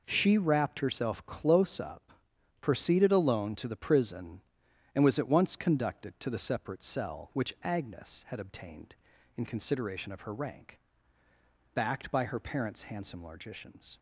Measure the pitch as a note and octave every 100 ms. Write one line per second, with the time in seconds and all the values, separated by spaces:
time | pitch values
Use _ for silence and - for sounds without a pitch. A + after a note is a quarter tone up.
0 | - - G3 G#3+ E3+ D3+ D3 - C3+ -
1 | A#2 G2+ - - D3 F3 F#3+ - D2+ D#2+
2 | _ - _ _ _ _ - C3+ - F3+
3 | G3 F#3+ D3+ A2+ G#2 G#2+ B2 G#2+ - D3
4 | A2 F2 E2+ F2+ _ _ _ _ _ C3+
5 | C#3+ B2+ B2 D#3 F#3 - - D3 A2 -
6 | G2+ - C3+ A2+ - B2+ - F#2+ - C3+
7 | G2 D2+ D2+ C#3 B2 - F3 F3 B2 F2
8 | - - - A#2 F#2+ - F2+ D#2 D#2+ -
9 | _ _ _ - A2+ A2 - C3+ A2 F#2+
10 | - G2 - G#2+ C#3 - - _ _ _
11 | _ _ _ _ _ _ _ - A2+ C3+
12 | - C3+ A#2+ A#2+ - C#3 A2+ G2+ - G#2+
13 | G2 F2+ E2+ E2 A2 F#2+ - F#2+ - -